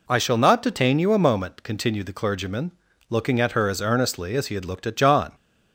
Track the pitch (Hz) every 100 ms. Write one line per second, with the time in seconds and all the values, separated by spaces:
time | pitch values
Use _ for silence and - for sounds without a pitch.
0 | - 123 - 117 143 233 240 - 127 147
1 | 180 214 156 104 90 - - 107 120 107
2 | 95 95 107 98 95 104 175 _ _ _
3 | _ 113 - 120 120 117 104 98 104 120
4 | 123 - 87 131 - 104 87 90 113 107
5 | 139 143 78 - _ _ _